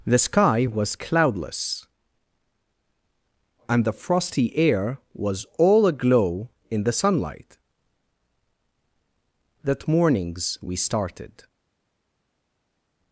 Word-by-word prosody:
The 125 - +4
sky 125 - +4
was 110 -3 -2
cloudless, 125 - -1 1.8
and 120 0 +2
the 110 - 0
frosty 180 -2 -1
air 135 -6 +1 0.2
was 100 0 -5
all 200 +6 +6
aglow 125 - +1 0.2
in 110 -2 -3
the 120 +3 0
sunlight 195 - -2 2.0
that 140 0 -3
mornings 100 - +1
we 90 - -8
started. 90 0 -4
120 Hz, 80 wpm, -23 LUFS, 105-160 Hz, 2.0 s, all